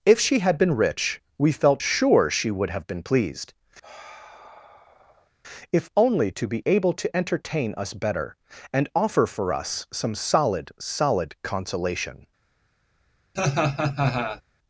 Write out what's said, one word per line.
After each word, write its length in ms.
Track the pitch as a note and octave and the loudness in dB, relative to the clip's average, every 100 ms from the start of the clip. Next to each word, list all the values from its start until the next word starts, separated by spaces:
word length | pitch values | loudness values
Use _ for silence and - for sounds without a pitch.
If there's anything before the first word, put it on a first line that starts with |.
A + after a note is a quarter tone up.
If 160 | - A3+ | 6 4
she 200 | - C4+ | 4 2
had 180 | F#3 D3+ | 2 2
been 180 | F#3 | 2
rich 460 | A#2+ F#2 - - - _ - | 4 2 0 -6 -8 _ 0
we 140 | D3 | 2
felt 320 | C#3+ D3 C#3 | 4 4 4
sure 500 | - - C4+ D3+ D#2 | -2 0 6 6 4
she 200 | - A2+ | 0 -2
would 200 | F#2+ F#2+ | -2 -2
have 160 | F#2 - | -4 -6
been 160 | F2+ | -10
pleased, 500 | - C3 F#2 C2 - _ _ - - - - - - - - - - - _ _ _ _ _ _ - - - | 0 0 0 -6 -16 _ _ -20 -20 -20 -20 -20 -20 -20 -20 -20 -20 -20 _ _ _ _ _ _ -20 -20 -2
if 180 | E3+ - - | -2 0 2
only 340 | B3 G3+ G2+ | 4 4 0
to 140 | - G#2+ | -2 -4
be 160 | A2 - | -2 2
able 260 | G3+ F#3 | 2 2
to 240 | E3+ - F3+ | 0 -4 -2
entertain 580 | F3+ F3 - D#3 A2+ - | -2 -4 -4 -4 -4 -4
us 160 | G2 | -8
better 420 | G2+ G#2+ F2 B1+ - _ - - | -4 -4 -4 -6 -12 _ -20 -4
and 160 | C3 D3 | -2 0
offer 320 | E3 G#3+ - A2 | 0 0 2 2
for 280 | - F#2 | 0 -2
us 320 | C#2 - - - | -2 -6 -10 -10
some 240 | - A#2 | -6 -6
solid 580 | G#2+ - D#3+ C#3 F2+ C#2 - | -6 0 2 2 -2 -6 -16
solid 580 | - - D3 G2+ D#2+ - | -12 -2 0 0 -2 -10
consolation. 840 | - F#2+ F#2 F#2 F2+ F2 - - _ _ _ _ _ _ _ _ _ _ _ - F3+ C#3+ D3+ C#3 D3+ C#3+ C#3 B2 A2+ G#2+ _ _ | -6 -6 -6 -4 -4 -4 -8 -12 _ _ _ _ _ _ _ _ _ _ _ -2 0 0 -2 0 -4 0 -2 0 -6 -8 _ _